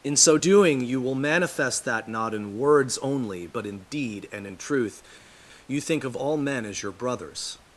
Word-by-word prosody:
In 140 +1 -3
so 155 +2 +9
doing 165 -3 +6
you 130 +1 -2
will 130 +1 -2
manifest 165 +5 +1
that 110 -1 -2
not 110 0 -4
in 105 -1 -7
words 140 -2 +3
only, 115 -11 -4
but 110 +3 -8
in 100 -1 -10
deed 120 -9 -6
and 100 -1 -10
in 95 -1 -14
truth, 130 -8 -3 0.6
you 140 +3 -3
think 150 -2 -2
of 130 -2 -6
all 145 +3 -2
men 140 -6 -3
as 100 -3 -7
your 100 - -7
brothers. 120 +6 -7
130 Hz, 195 wpm, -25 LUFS, 105-145 Hz, 0.6 s, so